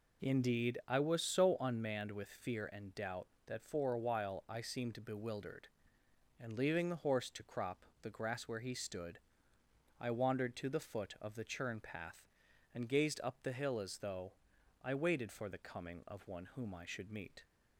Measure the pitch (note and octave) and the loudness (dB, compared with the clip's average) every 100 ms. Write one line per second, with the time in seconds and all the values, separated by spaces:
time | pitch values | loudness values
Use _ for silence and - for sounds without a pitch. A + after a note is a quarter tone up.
0 | _ _ C3 C3+ B2 A#2 A#2+ B2 - C3+ | _ _ 4 6 6 4 2 0 2 2
1 | D3+ E3 - - F#3 F3 B2+ A#2 A2 G#2 | 6 4 4 8 8 8 2 2 0 -2
2 | G#2 G2+ G2+ - - A2+ G#2+ G#2 G2+ F#2+ | -2 -4 -6 -6 -2 -2 -2 -6 -10 -4
3 | G2 F#2 - _ - A2 - D3+ C3+ A#2+ | -2 -4 -6 _ -8 -8 -2 0 2 2
4 | A#2+ A2+ G2+ F#2+ - A#2 - C3 A#2+ A2 | 2 2 2 -2 -4 -6 -4 -2 -2 -4
5 | A2 G#2 A2+ G#2+ G2 - - _ - _ | -6 -4 -2 -4 -6 -12 -16 _ -20 _
6 | _ _ _ - A#2 A2 C#3 E3 F3 E3+ | _ _ _ -12 -6 2 4 4 2 2
7 | D3 B2+ - - - - F#2+ F#2 - _ | 4 4 2 -10 -6 -2 -2 -4 -14 _
8 | A2+ G#2 A2 A#2 - A2+ B2+ B2 - F#2+ | -10 -2 -2 -2 -2 -4 -2 -4 -4 -4
9 | F2 F2 _ _ _ _ _ _ _ _ | -6 -10 _ _ _ _ _ _ _ _
10 | A#2+ A#2 C3 C3 B2+ - C3+ D3+ - A2+ | -2 2 4 4 0 0 -2 -2 -2 -4
11 | G2 - G#2+ A2+ A2 - C3 A2 - F2 | -4 -6 -8 -6 -6 -2 -2 -2 -6 -8
12 | E2 - - _ _ - _ A#2+ A#2 C#3 | -8 -10 -20 _ _ -20 _ -6 2 4
13 | D#3 - B2+ - C3+ B2+ C#3 A#2 F#2+ - | 4 2 -4 -4 -6 -2 0 0 -2 -4
14 | G#2 F#2 F#2 - _ - - _ B2+ C#3 | -4 -4 -6 -12 _ -20 -20 _ -4 0
15 | E3+ D#3+ G#2+ - G#2 F#2 - G2+ F2 F2 | 2 2 -2 -4 -8 -8 -8 -8 -8 -10
16 | - G2 - F2+ F#2 - A2+ F2+ F2 - | -10 -10 -8 -8 -8 -6 -6 -6 -8 -8
17 | G2 G#2+ F2+ - - _ _ | -6 -8 -8 -14 -20 _ _